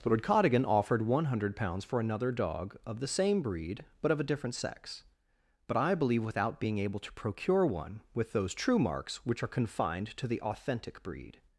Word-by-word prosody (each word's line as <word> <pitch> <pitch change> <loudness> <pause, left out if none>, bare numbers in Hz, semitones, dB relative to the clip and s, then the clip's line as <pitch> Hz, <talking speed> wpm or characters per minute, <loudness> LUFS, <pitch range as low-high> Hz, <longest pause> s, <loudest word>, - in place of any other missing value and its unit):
Lord 115 -1 +4
Cadogan 175 - +6
offered 105 +1 +3
one 130 +8 +3
hundred 105 -7 -1
pounds 100 -2 -3
for 125 +3 0
another 115 +2 0
dog 110 -6 -3
of 115 -1 -7
the 135 - -3
same 195 +7 +3
breed, 90 - -5 0.2
but 150 - +3
of 155 - +2
a 155 - 0
different 140 -4 -2
sex; - - -7 0.6
but - - 0
I 190 - +4
believe 120 - +2
without 110 +1 -1
being 110 -3 -1
able 100 +1 -2
to - - -10
procure 185 - +2
one 110 - -5
with 115 -1 -1
those 95 -3 -1
true 250 -3 +3
marks - - -2
which 120 0 -1
are - - 0
confined 105 -3 -2
to 130 - -4
the 115 -2 -2
authentic 115 +3 -5
breed. - - -12
115 Hz, 195 wpm, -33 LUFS, 105-135 Hz, 0.6 s, Cadogan